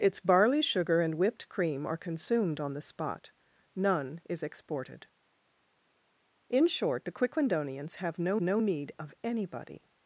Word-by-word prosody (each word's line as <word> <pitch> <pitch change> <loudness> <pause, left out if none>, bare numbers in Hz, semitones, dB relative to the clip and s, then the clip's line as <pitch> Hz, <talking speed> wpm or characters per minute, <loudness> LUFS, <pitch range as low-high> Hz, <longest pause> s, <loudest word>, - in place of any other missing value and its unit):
Its 195 0 +3
barley 215 +11 +6
sugar 175 - +3
and 165 -1 +2
whipped 190 +8 0
cream 155 -7 -2
are 160 - -2
consumed 170 +1 -1
on 140 -2 -3
the 145 - -7
spot; - - -7 0.5
none 170 -6 0
is 175 -2 -5
exported. 150 - -7 1.4
In 260 +5 +6
short, 475 +9 0
the - - -5
Quiquendonians 165 - -1
have 170 -3 -4
no 185 +5 +1
no 195 +3 +2
need 180 -10 -1
of 150 -2 -12
anybody. 225 -6 -5
175 Hz, 145 wpm, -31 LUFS, 155-215 Hz, 1.4 s, barley